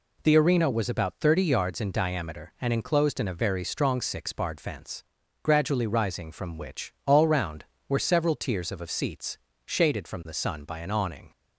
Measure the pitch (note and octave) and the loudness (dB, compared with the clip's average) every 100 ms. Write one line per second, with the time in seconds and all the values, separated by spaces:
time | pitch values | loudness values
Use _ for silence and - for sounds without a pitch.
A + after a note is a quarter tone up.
0 | _ _ D#3 D#3 D#3 F3+ D#3+ A#2 A2 A2+ | _ _ 4 6 6 4 2 0 0 0
1 | F#2+ _ D3+ D#3+ F3+ A2+ F#2 F2 G2+ G#2+ | -2 _ 2 4 4 2 0 -2 -2 0
2 | F#2 F2+ E2 E2+ D#2 _ B2 A#2 - D3 | 0 -2 -6 -8 -14 _ -2 -2 0 2
3 | D3 - G2+ E2+ A2 F#2+ F2+ - C#3 B2+ | 2 0 -4 0 0 0 -4 0 0 0
4 | - E2+ - - F2 D#2 - D2 - - | -4 -6 -8 -4 -4 -4 -10 -10 -12 -14
5 | _ _ _ _ - D3+ C#3+ C3+ A2+ A2+ | _ _ _ _ 2 4 4 0 2 2
6 | G2+ F2+ D#2+ - F2+ D#2+ C#2 - - _ | 0 -4 -10 -8 -8 -6 -8 -10 -14 _
7 | - C#3+ D#3+ D3+ F2 D2+ - _ _ C3+ | 4 4 6 2 0 -6 -14 _ _ -2
8 | - E3+ E3 D3 - G2 F2 F2 E2+ - | 2 2 2 -2 -2 -2 -4 -8 -6 -4
9 | A#2+ D2+ - - _ _ - - D#3+ A2+ | -4 -4 -10 -12 _ _ -10 0 2 2
10 | F2 F#2+ E2 D#2 G#2 D#2 D2 E2 E2+ G#2+ | -4 -8 -6 -4 -4 -4 -8 -8 -2 0
11 | F#2 C#2 - _ _ | -2 -4 -18 _ _